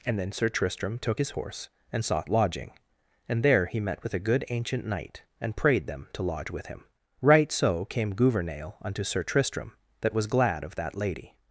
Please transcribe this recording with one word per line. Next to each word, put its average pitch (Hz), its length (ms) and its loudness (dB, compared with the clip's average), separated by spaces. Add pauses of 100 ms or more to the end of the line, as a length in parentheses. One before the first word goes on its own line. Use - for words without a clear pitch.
And 113 120 0
then 95 140 -2
Sir - 180 0
Tristram 98 500 -2
took - 200 -2
his - 140 -2
horse - 380 -8 (220)
and 113 140 -2
sought 80 240 -2
lodging, 101 420 2 (560)
and 117 160 0
there 123 220 6
he 113 140 -4
met 101 240 -4
with - 100 -4
a 92 60 -2
good 113 300 0
ancient 120 360 -4
knight 98 380 -6 (180)
and 110 160 -4
prayed 120 300 2
them 69 260 -8
to - 100 -6
lodge 78 280 -4
with 76 160 -8
him. - 180 -14 (360)
Right 151 300 8
so 95 340 2
came 104 300 -4
Gouvernail 85 680 0
unto 101 200 -4
Sir 92 200 -2
Tristram, - 500 -2 (280)
that 110 120 0
was 107 140 0
glad 107 380 2
of 80 100 -10
that 82 220 -6
lady. 101 400 -4 (140)